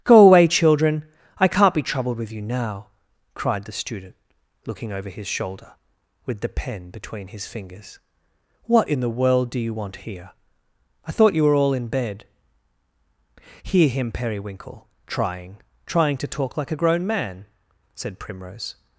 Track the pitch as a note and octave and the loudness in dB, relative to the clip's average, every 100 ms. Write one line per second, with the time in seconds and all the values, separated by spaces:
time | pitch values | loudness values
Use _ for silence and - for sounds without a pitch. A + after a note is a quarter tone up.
0 | - A#3 G3 F3+ E3+ - E3 D3+ D#3 D3+ | 10 10 12 10 8 4 4 4 2 0
1 | - _ _ - F#3+ F#3+ G3 D#3+ - C#3 | -8 _ _ 0 0 4 4 2 -4 -4
2 | B2 A#2 A2 A2 G#2+ B2 A#2 G2 G2+ _ | -4 -4 -6 -8 -4 -4 -4 -6 -12 _
3 | _ _ _ - C3+ G#2 G2 - - G#2+ | _ _ _ -6 -4 -4 -6 -10 -8 -10
4 | F#2 _ _ _ _ _ - G#2+ A2+ G2 | -12 _ _ _ _ _ -12 -8 -8 -6
5 | F#2+ A2 G2+ - G2 G2 - - _ _ | -8 -10 -8 -6 -6 -8 -16 -20 _ _
6 | _ _ - A2 A2+ - C#3 G2+ F2+ G2+ | _ _ -10 -6 -4 -6 -6 -10 -12 -16
7 | - G#2+ F#2 G#2 - A2+ F#2 F#2+ - - | -12 -12 -12 -12 -12 -12 -12 -16 -18 -20
8 | _ _ _ _ _ _ - A#3 - C#3 | _ _ _ _ _ _ 2 2 2 -2
9 | B2 A#2 B2+ B2+ B2 C3 A2+ A2 G2+ - | -2 0 2 2 0 -4 -6 -6 -8 -10
10 | - F#2 F2 _ _ _ _ _ _ _ | -12 -12 -14 _ _ _ _ _ _ _
11 | - - A3 D#3+ D3+ D3 C#3 C3 A#2+ C3 | -10 4 4 6 2 4 2 0 -2 -4
12 | A#2 G2+ - _ _ _ _ _ _ _ | -4 -8 -16 _ _ _ _ _ _ _
13 | _ _ _ - - - - F#3 D3+ B2+ | _ _ _ -20 -20 -16 0 2 4 2
14 | A#2+ G#2+ A#2+ G#2 G2+ G2 - G#2 _ _ | -6 -4 -4 -6 -8 -12 -16 -18 _ _
15 | - - G2+ F2+ F2+ G2+ _ _ - E3+ | -8 -4 -2 -4 -14 -18 _ _ -4 0
16 | D3+ C3+ C#3 - C3 - C#3 D3 E3 E3+ | 0 -2 -6 -6 -4 -4 -6 -2 0 0
17 | F#3+ G#3+ A2 F#2 G2+ _ _ _ _ - | -2 -4 -6 -10 -18 _ _ _ _ -10
18 | A2+ F#2 - F#2 F#2 G#2 - - _ | -10 -10 -12 -12 -12 -12 -14 -14 _